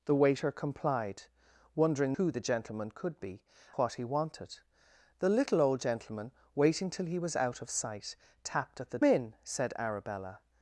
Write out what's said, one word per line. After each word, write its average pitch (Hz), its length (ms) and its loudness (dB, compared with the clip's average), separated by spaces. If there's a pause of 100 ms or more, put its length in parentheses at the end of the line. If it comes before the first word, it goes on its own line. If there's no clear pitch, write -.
The 147 100 2
waiter 139 360 4
complied, 135 720 -4 (520)
wondering 143 420 2
who 170 180 2
the 117 180 -4
gentleman 110 420 -2
could 165 300 -8
be, 98 220 -10 (280)
what 120 220 0
he 123 100 -8
wanted; 143 560 -4 (600)
the 185 100 2
little 220 320 4
old 135 180 4
gentleman, 113 520 -4 (220)
waiting 160 360 2
till 185 160 -4
he 175 140 -4
was 170 160 -4
out 123 260 0
of - 80 -12
sight, - 480 -8 (260)
tapped - 380 -4
at - 80 -10
the 123 140 -6
in,' 143 380 4
said - 360 -4
Arabella. 101 600 -6 (220)